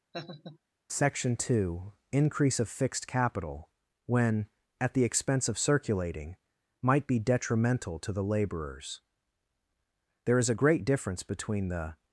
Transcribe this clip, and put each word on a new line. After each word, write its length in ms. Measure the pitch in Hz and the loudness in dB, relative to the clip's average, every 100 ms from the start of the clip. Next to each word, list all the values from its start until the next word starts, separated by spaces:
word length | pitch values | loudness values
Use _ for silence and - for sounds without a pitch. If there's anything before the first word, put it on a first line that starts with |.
| _ 175 - 151 165 156 _ _ _ | _ -12 -12 -16 -18 -20 _ _ _
Section 460 | - 139 - 127 120 | 0 0 0 -2 -2
two. 560 | - 120 92 85 95 - _ | 0 2 2 -4 -10 -18 _
Increase 480 | 135 147 - 139 - | 2 2 4 2 2
of 80 | 110 | -4
Fixed 400 | - 131 - - | -2 -2 -2 -4
Capital, 640 | 131 120 101 82 73 - _ _ _ - | 0 0 -2 -6 -10 -14 _ _ _ 0
when, 400 | 120 117 110 104 _ _ _ | 2 4 2 -2 _ _ _
at 120 | 127 | -2
the 120 | 135 | 2
Expense 420 | 120 - - 135 - | 2 2 0 0 0
of 100 | 104 | -2
Circulating, 800 | - 147 - 98 87 80 78 92 _ _ _ _ | 2 2 2 -2 -2 -6 -10 -14 _ _ _ _
might 240 | 127 139 - | 2 2 2
be 100 | 120 | 0
Detrimental 800 | 107 123 - 113 117 127 - 80 | 2 0 2 2 2 0 -4 -6
to 120 | - | -4
the 140 | 98 | -2
Laborers. 760 | 98 107 101 85 73 65 - - _ _ _ _ _ _ _ _ _ _ _ _ | 0 0 0 -2 -8 -10 -14 -16 _ _ _ _ _ _ _ _ _ _ _ _
There 120 | - 123 | 2 2
is 120 | 120 | 2
a 60 | |
great 300 | 110 143 170 | 2 4 4
difference 380 | 107 139 - 90 | 2 0 -2 -6
between 460 | - 101 - 104 95 | -6 -8 -4 -2 -2
the 320 | 87 78 80 _ | -2 -6 -10 _